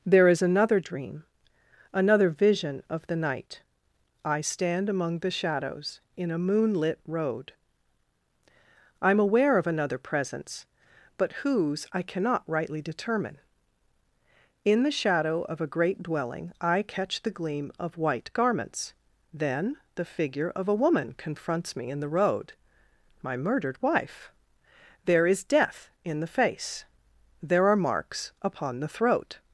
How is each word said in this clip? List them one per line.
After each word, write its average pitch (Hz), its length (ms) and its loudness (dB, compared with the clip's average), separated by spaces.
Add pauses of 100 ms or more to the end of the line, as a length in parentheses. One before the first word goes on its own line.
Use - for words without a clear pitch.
There 185 260 8
is 175 120 4
another 196 380 4
dream, 143 440 -8 (680)
another 190 360 6
vision 165 600 2
of 160 160 -6
the 170 100 -2
night. 156 460 -4 (640)
I 151 160 0
stand 180 480 -2
among 170 300 -2
the 185 100 -4
shadows 147 720 -4 (180)
in 175 140 -4
a 165 80 -4
moonlit 190 580 0 (100)
road. 147 440 -4 (1500)
I 185 120 4
am 208 80 6
aware 226 400 4
of 160 80 -2
another 147 320 -2
presence, - 680 -6 (540)
but 190 140 0 (100)
whose 170 500 0
I 180 80 -2
cannot 196 460 -2
rightly 156 340 -4
determine. 170 600 -6 (1200)
In 214 160 4
the 285 80 2
shadow 165 540 0
of 160 180 -8
a 160 60 -2
great 170 360 0
dwelling 156 600 -6
I 175 200 2
catch - 420 -8
the 220 80 -2
gleam 147 460 -6
of 170 200 -8
white 151 340 -2
garments; 233 640 -2 (400)
then 151 420 -2 (200)
the 175 100 -4
figure 147 500 -4
of 190 140 -2
a 208 100 0
woman 254 380 2
confronts 165 580 -4
me 120 140 -6
in 143 100 -6
the 147 100 -4
road, 160 440 0 (680)
my 131 140 -4
murdered 156 460 -2
wife! - 500 -2 (720)
There 170 240 4
is 190 160 2
death - 460 0 (160)
in 156 160 -4
the 165 120 -8
face; - 520 -2 (580)
there 175 240 4
are 208 80 6
marks 127 560 -2 (100)
upon 131 380 -6
the 151 80 -6
throat. - 520 0 (140)